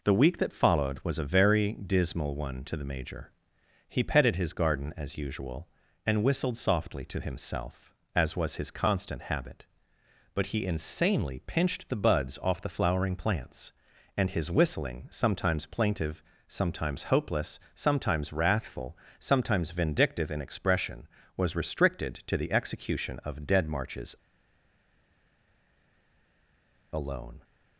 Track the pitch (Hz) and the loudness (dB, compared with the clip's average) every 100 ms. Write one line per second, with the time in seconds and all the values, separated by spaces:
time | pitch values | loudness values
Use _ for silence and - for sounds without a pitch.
0 | - 98 156 - 185 - 110 82 69 67 | 4 6 6 4 -4 2 4 4 2 -2
1 | 85 80 71 92 101 107 104 - 90 95 | -4 -2 2 4 6 4 0 -4 0 2
2 | 85 85 73 71 71 65 65 78 69 65 | 2 0 -2 -2 -4 -6 -6 -6 -6 -6
3 | 64 62 - _ _ _ _ _ _ - | -8 -10 -14 _ _ _ _ _ _ -2
4 | - 147 127 90 85 - 82 73 71 82 | 2 4 4 2 -2 2 0 0 -4 -6
5 | 69 - 71 69 65 65 - _ _ _ | -6 -4 -6 -6 -8 -8 -12 _ _ _
6 | - 107 117 135 127 117 - 85 - 69 | -2 2 2 2 0 0 2 2 0 -10
7 | 67 78 73 67 - 64 58 - - _ | -6 -6 -4 -4 -4 -4 -6 -14 -20 _
8 | _ - 80 92 80 - 80 - - 98 | _ 0 2 2 -2 0 -2 0 0 0
9 | - 65 - 73 67 - - _ _ _ | -2 -8 -4 -6 -6 -16 -20 _ _ _
10 | _ _ _ - 95 110 95 82 - - | _ _ _ -4 -2 -2 0 0 0 2
11 | 180 185 73 65 - - 180 - - 110 | 2 2 -2 -6 -4 0 0 -2 -6 2
12 | 110 80 65 - 92 90 95 - 90 92 | 4 4 2 -2 0 0 -4 0 2 2
13 | 95 90 113 85 64 - - _ _ _ | 0 -2 -2 -2 -4 -10 -10 _ _ _
14 | _ - 95 82 78 92 170 - 69 62 | _ -2 0 0 0 4 4 2 -4 -8
15 | 64 - 117 98 90 78 - - 107 - | -6 0 0 2 0 0 -4 0 0 0
16 | 78 78 _ _ _ - 90 - 76 69 | -4 -4 _ _ _ -2 -2 0 -2 -2
17 | - 143 151 76 76 - - - 151 147 | 0 0 2 -2 -2 -8 -10 -2 0 2
18 | - 80 73 76 85 107 - - 64 - | 2 0 0 0 2 2 -2 -10 -10 -12
19 | - - - 135 120 101 80 87 80 73 | -20 -8 0 0 2 0 0 0 0 2
20 | 143 - 78 76 67 - 95 92 - 60 | 2 0 -4 -4 -6 -2 0 0 -2 -8
21 | - _ - - 90 85 78 - 180 - | -16 _ -14 -2 0 0 -4 2 2 2
22 | 67 - - 78 76 107 - - - 78 | -8 -6 -4 -2 0 0 0 -6 -4 -4
23 | - 65 78 71 76 95 80 73 67 - | -4 -6 -8 -8 2 2 2 -4 -6 -8
24 | 58 - _ _ _ _ _ _ _ _ | -8 -10 _ _ _ _ _ _ _ _
25 | _ _ _ _ _ _ _ _ _ _ | _ _ _ _ _ _ _ _ _ _
26 | _ _ _ _ _ _ _ _ _ 78 | _ _ _ _ _ _ _ _ _ -4
27 | 69 65 57 62 _ _ _ | -4 -6 -8 -14 _ _ _